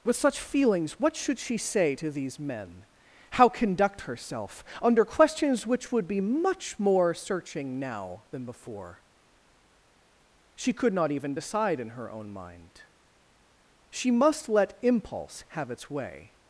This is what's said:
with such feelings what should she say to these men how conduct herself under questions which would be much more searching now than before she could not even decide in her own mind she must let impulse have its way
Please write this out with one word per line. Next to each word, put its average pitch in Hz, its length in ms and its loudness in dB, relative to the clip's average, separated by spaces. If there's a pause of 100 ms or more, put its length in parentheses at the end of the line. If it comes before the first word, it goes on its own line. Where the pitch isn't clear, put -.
with 240 120 2
such - 240 2
feelings 202 600 2
what 311 160 2
should 269 220 -2
she - 200 -6
say 165 380 2
to 156 140 -6
these 139 300 -6
men 104 460 -8 (460)
how 247 180 8
conduct 202 520 0
herself - 640 -10 (180)
under 226 240 6
questions 294 640 4
which 247 240 -2
would 226 160 0
be 196 140 0
much 320 600 -2
more 190 340 4
searching 143 680 -6
now 104 520 -8
than 127 140 -10
before 101 580 -14 (1500)
she - 180 -2
could 233 200 0
not 165 180 0
even 143 240 -4
decide 175 460 -2
in 113 100 -8
her 117 200 -12
own 107 200 -12
mind 87 520 -16 (1080)
she - 200 -2
must 277 380 4
let 208 340 2
impulse 208 680 0
have 135 220 -6
its - 200 -10
way 101 460 -10 (140)